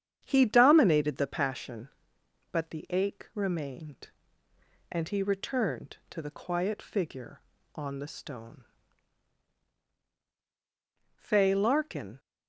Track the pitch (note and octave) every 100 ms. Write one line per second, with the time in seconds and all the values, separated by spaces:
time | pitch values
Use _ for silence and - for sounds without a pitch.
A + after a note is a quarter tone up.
0 | _ _ - C4+ A#3 A#3+ C4 D#4+ A3 D3+
1 | D3 C3 C#3 - C#3 B2+ - A#2 A#2 _
2 | _ _ _ _ _ E3 D#3+ D#3 - F#3
3 | G3 _ - G#3 G3 E3+ C#3+ C3 D3+ C#3
4 | - _ _ _ _ _ _ _ _ E3+
5 | D#3+ G3+ G3 G3 - C4 G3 B2 C3+ -
6 | _ - D3 - - F3 F#3 G#3 - G#3
7 | E3+ C3+ A#2+ - _ _ _ - C#3+ C#3
8 | D3 - - B2 A2+ C3 A#2+ _ _ _
9 | _ _ _ _ _ _ _ _ _ _
10 | _ _ _ _ _ _ _ _ _ _
11 | _ _ - G#3 F#3+ G3 G#3+ D4 D4 D3
12 | G2+ B2+ _ _